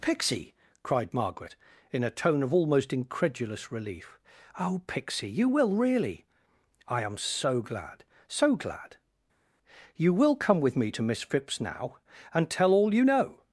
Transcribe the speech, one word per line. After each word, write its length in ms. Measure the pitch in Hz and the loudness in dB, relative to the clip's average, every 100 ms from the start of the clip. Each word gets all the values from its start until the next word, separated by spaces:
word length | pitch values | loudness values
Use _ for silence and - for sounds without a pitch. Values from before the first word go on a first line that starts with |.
"Pixie!" 540 | - 240 - 98 73 _ _ _ | -2 -2 -2 -4 -8 _ _ _
cried 320 | - 131 110 | -2 -2 0
Margaret, 420 | 127 101 87 85 - _ - _ | -2 -2 -6 -16 -18 _ -20 _
in 120 | 131 | -4
a 140 | 120 - | -4 0
tone 240 | 170 147 | 0 2
of 120 | 131 | 2
almost 400 | 175 156 139 131 | 2 4 2 2
incredulous 760 | 131 127 - 170 - 113 107 - | -4 -4 -2 -2 -2 -8 -8 -10
relief. 480 | 113 104 87 - - _ - - - | -10 -8 -10 -16 -20 _ -20 -20 -6
"Oh, 240 | 180 185 - | -4 -4 -6
Pixie, 420 | - - - 104 | -8 -6 -8 -6
you 200 | 120 254 | 0 2
will 220 | 285 233 | 2 2
really! 520 | 202 254 254 131 82 _ _ _ _ _ _ - | 2 2 0 -2 -6 _ _ _ _ _ _ -6
I 140 | 120 | -4
am 160 | 107 104 | -4 -6
so 420 | - - 147 127 | -6 -2 0 -2
glad, 460 | 107 107 78 - _ _ _ | -4 -10 -10 -18 _ _ _
so 300 | - 294 214 | 0 2 2
glad! 400 | 95 76 - - _ _ _ _ _ _ _ - - | -4 -10 -16 -20 _ _ _ _ _ _ _ -20 -20
You 180 | - 165 | 0 2
will 240 | 180 294 294 | 6 4 4
come 240 | - 185 | 2 4
with 160 | 135 131 | 4 2
me 140 | 107 | 0
to 120 | - | 0
Miss 200 | 113 113 | -2 -2
Phipps 380 | - 143 - - | -2 -4 -2 -8
now, 360 | 107 - 123 - _ - - | -6 -6 -10 -12 _ -20 -4
and 160 | 165 165 | -2 -2
tell 240 | - 185 | 2 4
all 180 | 190 214 | 4 4
you 120 | 214 | 4
know!" 360 | 262 269 - - _ | 4 4 0 -6 _